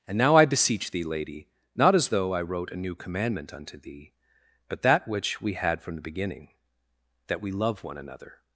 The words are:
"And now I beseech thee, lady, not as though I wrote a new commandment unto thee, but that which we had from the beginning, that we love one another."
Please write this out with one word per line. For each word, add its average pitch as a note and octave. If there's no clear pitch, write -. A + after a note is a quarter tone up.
"And G2+
now C3+
I D#3
beseech B2+
thee, F2
lady, D#2
not E3
as F3
though F#2+
I F2
wrote F2+
a -
new F2+
commandment F#2
unto D2
thee, C#2+
but -
that C#3
which G#2
we G#2+
had E2
from E2
the D#2
beginning, E2
that -
we G2+
love G#2
one D2
another." C#2